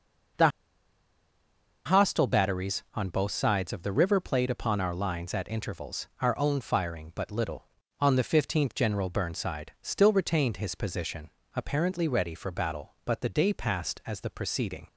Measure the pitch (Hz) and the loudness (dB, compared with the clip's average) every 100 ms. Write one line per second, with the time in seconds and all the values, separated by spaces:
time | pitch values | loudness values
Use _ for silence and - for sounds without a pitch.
0 | _ _ _ - 160 - _ _ _ _ | _ _ _ 4 4 4 _ _ _ _
1 | _ _ _ _ _ _ _ _ - 190 | _ _ _ _ _ _ _ _ 4 4
2 | 202 - 127 107 95 92 98 - - - | 6 4 4 4 4 0 -4 -6 -8 -4
3 | 95 98 101 - 127 101 92 90 98 98 | -2 0 -2 0 0 0 -2 -4 -2 2
4 | 190 196 - 127 123 120 120 104 92 87 | 4 2 2 0 0 -2 -2 0 0 -2
5 | 98 87 85 101 - 110 - 87 69 - | -2 -4 -4 -4 -4 -4 -4 -8 -8 -8
6 | - _ 127 117 147 143 - 107 87 82 | -12 _ -2 2 0 0 0 0 0 -6
7 | 80 - 92 107 101 76 _ _ _ _ | -10 -6 -4 -2 -2 -4 _ _ _ _
8 | 143 131 120 156 - 156 139 - 110 104 | 2 2 4 2 2 0 0 0 0 2
9 | 92 87 85 85 - 76 76 _ - - | 0 0 -2 -4 -4 -6 -10 _ -12 4
10 | 202 196 - 160 135 98 101 - 101 90 | 6 6 2 2 2 0 -6 -4 -4 -4
11 | 82 78 76 _ _ - - 143 175 175 | -6 -8 -12 _ _ -8 -2 0 0 0
12 | 160 120 87 82 98 85 85 76 69 _ | 0 2 0 -4 -6 -2 -2 -4 -10 _
13 | - 117 127 147 190 202 113 92 - - | -4 -2 0 0 0 0 -2 -2 -4 -8
14 | - 107 - - 101 - 107 - 80 | -8 -6 -6 -6 -6 -2 -4 -6 -12